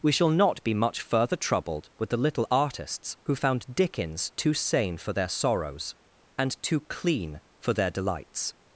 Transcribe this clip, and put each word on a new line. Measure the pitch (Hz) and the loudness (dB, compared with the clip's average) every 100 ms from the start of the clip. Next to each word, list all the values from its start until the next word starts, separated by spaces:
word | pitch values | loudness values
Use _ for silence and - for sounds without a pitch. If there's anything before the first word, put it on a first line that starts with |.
We | 151 | 2
shall | 139 165 | 4 4
not | 160 196 - | 6 4 2
be | 117 | 0
much | 104 113 - | 2 0 -2
further | - 113 120 | 0 2 2
troubled | 175 - 101 - 76 - - | 0 0 0 0 -6 -8 -6
with | 113 | -2
the | 120 | 0
little | 143 139 113 | 0 0 2
artists | 127 147 - 73 - - - | 2 2 -4 -10 -10 -10 -8
who | - | -4
found | 139 135 127 - | 0 2 0 -2
Dickens | 123 185 - 82 80 - | 0 0 0 -4 -4 -6
too | - 151 | 0 0
sane | 151 - 143 98 85 | 0 0 0 0 -4
for | - | -4
their | 98 90 | -2 -2
sorrows | - 131 104 76 71 - - _ _ _ - | 0 0 2 -2 -8 -12 -14 _ _ _ -4
and | 131 - | -4 -2
too | - 156 | -2 -2
clean | - - 175 139 80 73 _ _ | -2 -2 0 0 -4 -8 _ _
for | - | -2
their | 104 92 | 2 0
delights. | 95 95 82 - - - - _ | 0 -2 -2 -6 -8 -8 -10 _